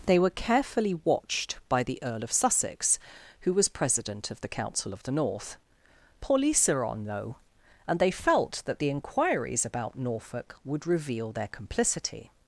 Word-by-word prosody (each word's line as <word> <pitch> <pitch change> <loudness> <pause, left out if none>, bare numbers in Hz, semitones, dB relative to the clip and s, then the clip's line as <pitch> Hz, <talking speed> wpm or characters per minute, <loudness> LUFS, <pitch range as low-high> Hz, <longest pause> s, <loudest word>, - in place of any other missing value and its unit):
They 185 -2 +6
were 185 +1 +5
carefully 230 -1 +1
watched - - 0
by 125 -1 +3
the 130 +1 -6
Earl 115 -3 -5
of 115 - -8
Sussex, 255 -1 +4 0.4
who 180 - +1
was 200 +1 +6
President 115 -8 0
of - - -12
the - - -6
Council - - -4
of - - -14
the 130 - -6
North; 150 +2 -3 0.6
police 280 -3 +5
are 135 -7 +2
on 110 -1 -6
though 105 +4 -7 0.5
and 170 - +1
they 185 0 +5
felt 330 - +2
that - - -4
the 145 -2 0
inquiries 190 - 0
about 120 -1 -6
Norfolk 120 -1 -7
would 150 +4 -6
reveal 125 -10 -2
their 110 -2 -5
complicity. 115 - -2
145 Hz, 165 wpm, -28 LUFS, 115-195 Hz, 0.6 s, They